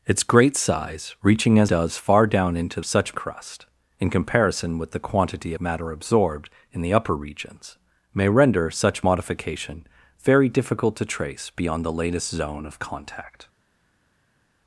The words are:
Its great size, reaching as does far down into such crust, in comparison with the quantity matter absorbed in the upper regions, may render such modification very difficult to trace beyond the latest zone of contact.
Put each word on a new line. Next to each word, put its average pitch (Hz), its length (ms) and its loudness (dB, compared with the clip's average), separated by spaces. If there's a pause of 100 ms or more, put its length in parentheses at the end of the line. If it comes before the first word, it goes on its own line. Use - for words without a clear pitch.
Its - 160 0
great 127 340 4
size, 80 640 -4
reaching 110 380 4
as 104 120 4
does 82 320 0
far 107 280 6
down 92 300 0
into 87 240 -4
such - 360 -2
crust, - 520 -12 (340)
in 82 120 0
comparison 90 680 0
with 80 140 -6
the - 80 -8
quantity 87 600 -2
matter 82 320 -4
absorbed 78 600 0 (200)
in 87 120 -6
the 87 100 0
upper 107 220 2
regions, - 640 -14 (360)
may 98 160 2
render 104 400 4
such - 360 -2
modification 82 840 -4 (340)
very 135 280 4
difficult 117 480 -2
to 113 80 -4
trace - 500 -10
beyond 82 300 -2
the 82 80 -2
latest 85 420 -4
zone 76 320 -6
of - 140 -18
contact. - 600 -14 (1200)